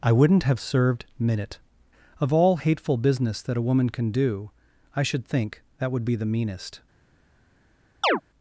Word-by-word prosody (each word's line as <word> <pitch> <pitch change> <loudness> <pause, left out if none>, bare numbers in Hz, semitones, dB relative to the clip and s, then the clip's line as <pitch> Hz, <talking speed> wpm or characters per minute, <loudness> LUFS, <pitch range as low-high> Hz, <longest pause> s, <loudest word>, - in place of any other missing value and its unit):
I 115 - +4
wouldn't 150 +10 +6
have 135 -4 +1
served; 125 -1 +1
minute 115 -3 -2 0.6
of 145 -2 0
all 180 +3 +6
hateful 155 -2 0
business 125 -4 0
that 125 -2 -4
a - - 0
woman 125 +1 +2
can 115 -1 -3
do, 105 -5 -1 0.4
I 145 - +1
should 140 -3 -2
think 115 -7 -3 0.2
that 130 -1 -2
would 130 -3 -3
be 120 0 0
the 110 -1 -5
meanest. 110 -3 -4
125 Hz, 155 wpm, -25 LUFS, 115-140 Hz, 0.6 s, wouldn't